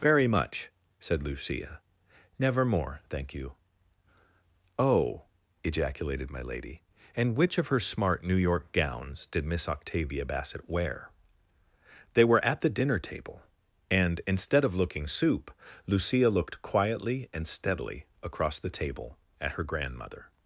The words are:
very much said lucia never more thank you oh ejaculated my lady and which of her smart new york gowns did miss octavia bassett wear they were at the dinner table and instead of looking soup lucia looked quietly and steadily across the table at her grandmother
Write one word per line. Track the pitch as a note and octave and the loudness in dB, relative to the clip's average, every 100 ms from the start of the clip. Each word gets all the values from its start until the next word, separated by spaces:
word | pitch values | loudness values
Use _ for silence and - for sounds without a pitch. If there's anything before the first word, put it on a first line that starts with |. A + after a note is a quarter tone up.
very | D3 D3+ B2 | 6 6 6
much | G2+ B1 - - _ _ _ | 4 2 -6 -12 _ _ _
said | - D#2+ | -2 0
lucia | C#2+ C#2 - C2+ - D#2+ _ _ _ - _ - | 0 -4 -6 -6 -8 -16 _ _ _ -20 _ -2
never | C3 B2 | 0 2
more | B2+ F#2 C2 C2+ _ | 2 2 0 -8 _
thank | D2 C2+ | -8 -6
you | C#2+ C2+ - _ _ _ _ _ _ _ _ _ _ _ - | -10 -10 -14 _ _ _ _ _ _ _ _ _ _ _ 0
oh | C3+ G#2+ B1 - - _ _ _ | 4 6 4 -2 -14 _ _ _
ejaculated | E2+ D#2+ C#2 C2+ D2+ C2+ C#2 | -2 0 -2 -2 -4 -4 -6
my | C2+ | -8
lady | B1 A#1+ - D#2 _ _ - - | -8 -8 -10 -16 _ _ -10 -2
and | A#2+ A#2 | 0 2
which | F3 - | 2 2
of | D3+ | 0
her | C3 | 0
smart | - - G2 E2+ | 0 0 0 0
new | F2 F#2 | 2 2
york | F2+ E2+ - | 4 2 0
gowns | E2+ D2 A#1+ C2+ C#2+ | -2 0 -4 -10 -12
did | - E2 | -4 -4
miss | D2 E2+ - | -2 -2 -2
octavia | D2 - F2 D2 C#2 C2 | -4 -4 -2 -2 -4 -4
bassett | C#2 - - - | -4 -6 -10 -4
wear | E2+ E2+ B1+ - _ _ _ _ _ _ _ _ - - | -2 -2 -6 -12 _ _ _ _ _ _ _ _ -20 0
they | - | 6
were | A#2 A2+ | 8 6
at | A#2+ C#3+ | 4 0
the | - | 0
dinner | G#2+ C#3 G#2 | 2 0 0
table | - - - - _ _ _ _ _ | -4 -10 -12 -18 _ _ _ _ _
and | F#2+ F2 E2+ - | 2 2 0 -2
instead | F#2+ - C#3 | -2 4 4
of | A#2+ | 4
looking | F2+ F2+ D2+ D2 | 0 -2 -2 -2
soup | - E3 F2+ - - - - - | 2 2 0 -4 -20 -20 -14 0
lucia | G2 - B2+ A#2+ | 2 2 4 4
looked | F#2+ E2 - | 2 -2 -10
quietly | - G2+ G#2 A2+ A2+ C3 B2 | 0 2 2 -2 -4 -4 -6
and | E2 D#2+ | -8 -6
steadily | - G2 F2+ A1 A1+ - _ | -4 -2 -2 -4 -10 -16 _
across | - - D#2 - | -12 -2 -2 -2
the | F#2 | -4
table | - D2 C2 A#1 - _ _ | -4 -4 -6 -12 -16 _ _
at | D2 | -6
her | - | -6
grandmother | D2 D#2+ C2+ A#1+ G1+ - - _ | -4 -4 -6 -8 -12 -14 -18 _